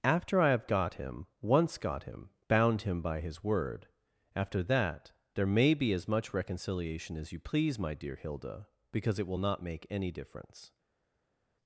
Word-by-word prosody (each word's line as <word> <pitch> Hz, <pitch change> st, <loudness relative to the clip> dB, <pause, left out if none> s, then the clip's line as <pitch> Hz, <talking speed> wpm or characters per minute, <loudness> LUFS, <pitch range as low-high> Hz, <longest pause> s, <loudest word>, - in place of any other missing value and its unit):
After 180 Hz, +3 st, +4 dB
I 150 Hz, -, +8 dB
have 125 Hz, -4 st, +3 dB
got 95 Hz, -5 st, +1 dB
him, 65 Hz, -2 st, -9 dB
once 145 Hz, +9 st, +4 dB
got -, -, -4 dB
him, -, -, -13 dB, 0.2 s
bound 110 Hz, -1 st, +5 dB
him 90 Hz, -5 st, -2 dB
by 80 Hz, -2 st, -2 dB
his 85 Hz, -1 st, -8 dB
word, 105 Hz, -4 st, -1 dB, 0.5 s
after 95 Hz, -1 st, -1 dB
that, 105 Hz, -, +1 dB, 0.2 s
there 100 Hz, -, +2 dB
may 120 Hz, +11 st, +6 dB
be 130 Hz, -8 st, +2 dB
as 90 Hz, -, -3 dB
much 110 Hz, 0 st, 0 dB
reconciliation 90 Hz, -3 st, -4 dB
as 80 Hz, +1 st, -8 dB
you 85 Hz, -, -8 dB
please, 150 Hz, -, 0 dB
my 90 Hz, -7 st, -3 dB
dear 70 Hz, -1 st, -8 dB
Hilda, 75 Hz, +9 st, -9 dB, 0.2 s
because 110 Hz, -1 st, 0 dB
it 105 Hz, -, -1 dB
will 95 Hz, 0 st, -3 dB
not 100 Hz, +1 st, 0 dB
make 85 Hz, -2 st, -8 dB
any 95 Hz, -3 st, -2 dB
difference. -, -, -14 dB
100 Hz, 175 wpm, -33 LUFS, 85-110 Hz, 0.5 s, I